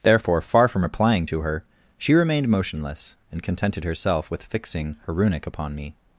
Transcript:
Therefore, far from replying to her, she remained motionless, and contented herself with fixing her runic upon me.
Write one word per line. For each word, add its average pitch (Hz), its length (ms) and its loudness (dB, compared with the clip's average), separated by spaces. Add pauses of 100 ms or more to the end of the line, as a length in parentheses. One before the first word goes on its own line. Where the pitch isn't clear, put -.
Therefore, 98 380 4
far 117 260 4
from 95 160 0
replying 95 460 0
to 80 160 -4
her, 78 220 -4 (340)
she - 160 0
remained 156 360 2
motionless, 78 680 -2 (140)
and 82 100 -8
contented 90 420 -2
herself 82 480 -2
with 85 120 -6
fixing 78 640 -6
her 82 100 -6
runic 90 320 0
upon 73 300 -8
me. 73 180 -10 (240)